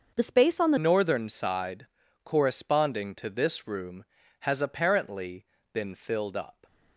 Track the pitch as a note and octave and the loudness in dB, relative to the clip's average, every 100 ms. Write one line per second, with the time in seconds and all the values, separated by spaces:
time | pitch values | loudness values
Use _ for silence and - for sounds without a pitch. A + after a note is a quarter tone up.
0 | _ - - - D4 E4+ E4 C#4 D#3+ F#3 | _ -2 2 6 4 4 2 4 4 4
1 | F3 C3 A2 - G2+ F#2 F#2 F#2 - _ | 4 0 -2 -4 -2 -2 -4 -10 -18 _
2 | _ _ - D#3 C3+ - - D3 D3+ A2 | _ _ -2 2 2 0 2 2 2 -2
3 | G2+ F#2+ A2+ G2+ D#3 - - G2 F2+ F2+ | -6 -8 -8 -2 0 -2 -4 -8 -8 -12
4 | - _ _ _ - C#3 C#3+ - E3+ G3+ | -20 _ _ _ -4 -2 -4 0 0 0
5 | - G2 F#2 F2+ _ _ _ A2 G2+ F#2 | -2 -8 -8 -10 _ _ _ -6 -6 -10
6 | - A2 G#2 F#2+ D#2 _ _ _ _ | -6 -4 -4 -6 -10 _ _ _ _